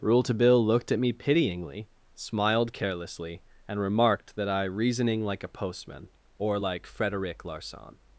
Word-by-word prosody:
Rouletabille 120 +1 +5
looked 115 +2 +2
at - - +2
me 125 -1 +2
pityingly, 110 - 0 0.3
smiled 110 +2 +1
carelessly, 85 -4 -6 0.3
and 105 - -5
remarked 105 +2 +2
that 100 -1 -3
I 95 0 +1
reasoning 115 +3 0
like 100 -2 -4
a - - -6
postman, 90 0 -10 0.3
or 105 0 -1
like 95 -3 -4
Frederic 100 -5 -4
Larsan. - - -12
105 Hz, 140 wpm, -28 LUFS, 95-115 Hz, 0.3 s, Rouletabille